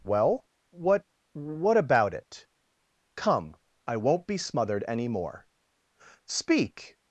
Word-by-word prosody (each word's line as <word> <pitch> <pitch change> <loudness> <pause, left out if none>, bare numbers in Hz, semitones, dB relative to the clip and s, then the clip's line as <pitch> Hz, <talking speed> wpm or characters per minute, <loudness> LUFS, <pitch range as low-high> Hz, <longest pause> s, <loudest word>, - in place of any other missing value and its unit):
Well? 105 - +2 0.2
What 185 +3 +2 0.3
What 155 +9 +1
about 210 - +4
it? - - -14 0.7
Come, 75 -1 0 0.3
I 120 -1 -3
won't 150 +10 +2
be 205 +1 -3
smothered 110 - -2
any 115 +1 -2
more. 115 - -6 0.8
Speak!" 320 -2 -1
155 Hz, 110 wpm, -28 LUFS, -, 0.8 s, about